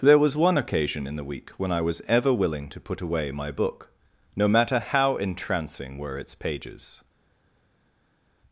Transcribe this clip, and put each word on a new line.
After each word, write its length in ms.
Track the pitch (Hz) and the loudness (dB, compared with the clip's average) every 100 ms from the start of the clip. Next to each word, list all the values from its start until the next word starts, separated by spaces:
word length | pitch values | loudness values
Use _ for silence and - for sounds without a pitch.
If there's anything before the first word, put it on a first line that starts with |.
There 140 | 135 147 | 8 8
was 180 | 147 | 6
one 220 | 139 175 165 | 4 2 2
occasion 480 | 117 87 73 - | 0 0 0 -2
in 100 | 69 | -6
the 140 | 76 71 | -6 -6
week 220 | 69 - - | -10 -12 -6
when 140 | 95 | -2
I 100 | 85 | 0
was 200 | 82 82 - | 0 -2 0
ever 260 | 117 135 | 2 2
willing 360 | 120 90 73 71 | 2 0 0 -8
to 100 | 82 | -14
put 220 | - 92 | -8 -8
away 300 | 87 82 73 | -4 -2 -2
my 200 | 71 73 | -6 -8
book, 400 | 71 101 - - _ _ _ _ | -2 -2 -4 -20 _ _ _ _
no 120 | - 104 | 0 4
matter 320 | 113 117 123 | 4 4 -2
how 380 | - 139 139 135 | 0 0 0 0
entrancing 840 | 98 90 - 90 76 - 67 69 | -4 -6 -2 -2 -2 -8 -10 -8
were 180 | 71 67 | -6 -8
its 160 | - | -10
pages. 720 | - 85 71 58 52 - - _ _ _ _ _ _ _ _ _ _ _ _ _ _ _ | -8 -6 -6 -10 -14 -16 -16 _ _ _ _ _ _ _ _ _ _ _ _ _ _ _